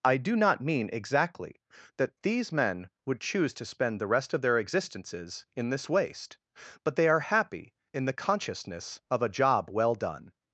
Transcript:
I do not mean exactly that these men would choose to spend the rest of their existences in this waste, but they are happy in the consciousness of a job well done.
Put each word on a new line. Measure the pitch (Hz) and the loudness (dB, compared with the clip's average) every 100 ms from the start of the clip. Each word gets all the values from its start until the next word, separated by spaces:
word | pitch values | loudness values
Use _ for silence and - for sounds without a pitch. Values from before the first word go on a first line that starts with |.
I | 131 131 | 4 2
do | 131 | 2
not | 226 208 - | 4 4 4
mean | 139 147 107 | 0 0 0
exactly | 113 110 139 175 - - - _ - - - | -4 0 0 0 -4 -12 -14 _ -20 -20 -2
that | 135 _ | -2 _
these | 196 240 233 | -2 -2 -2
men | 156 117 90 90 _ - | 0 0 -2 -10 _ -6
would | 127 | -6
choose | - 202 151 - | -2 0 0 -2
to | 113 | -12
spend | - 123 104 | -2 -2 0
the | 101 | 2
rest | 120 - | 2 2
of | 156 | 0
their | 127 117 | 2 2
existences | 101 180 190 101 - 87 87 - - - | 2 -2 -2 -12 -10 -12 -10 -14 -12 -6
in | 120 | -4
this | 131 - | -4 0
waste, | 185 87 - - - _ - - - | 0 0 -8 -18 -20 _ -20 -20 -4
but | 156 143 | -2 4
they | 165 | 4
are | 160 | 4
happy | 143 220 208 85 85 _ _ | 4 0 0 -8 -14 _ _
in | 139 131 | -4 -2
the | |
consciousness | - - 202 - 92 - 85 - - _ | -2 0 0 -2 -8 -8 -10 -10 -16 _
of | 127 | 0
a | 117 | 0
job | 95 135 117 90 | 2 4 4 2
well | 101 117 | 0 0
done. | 113 95 71 62 _ _ | 0 -4 -6 -16 _ _